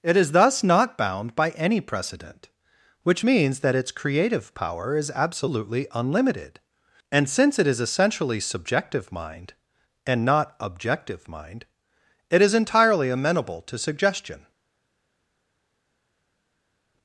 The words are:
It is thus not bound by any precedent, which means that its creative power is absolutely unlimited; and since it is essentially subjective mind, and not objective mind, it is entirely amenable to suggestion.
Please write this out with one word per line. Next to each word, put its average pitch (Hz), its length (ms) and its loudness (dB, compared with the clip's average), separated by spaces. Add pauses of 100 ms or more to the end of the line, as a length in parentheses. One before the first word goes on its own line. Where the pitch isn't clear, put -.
It 170 140 2
is 165 140 4
thus 202 320 4
not 202 340 4
bound 101 380 -4
by 160 160 0
any 175 280 0
precedent, 90 720 -8 (540)
which 175 220 2
means 170 360 2
that 127 160 2
its 127 160 -2
creative 151 640 -2
power 90 420 -6
is 147 140 -4
absolutely 131 840 -4
unlimited; 127 680 -2 (520)
and 143 180 2
since - 300 2
it 170 80 4
is 123 140 0
essentially 143 580 0
subjective - 720 -4
mind, 82 420 -12 (540)
and 123 160 0
not 147 360 0
objective 107 680 -6
mind, 80 380 -16 (640)
it 180 120 6
is 202 120 6
entirely 220 560 4
amenable 127 540 -2
to - 140 -10
suggestion. 151 680 -4 (2500)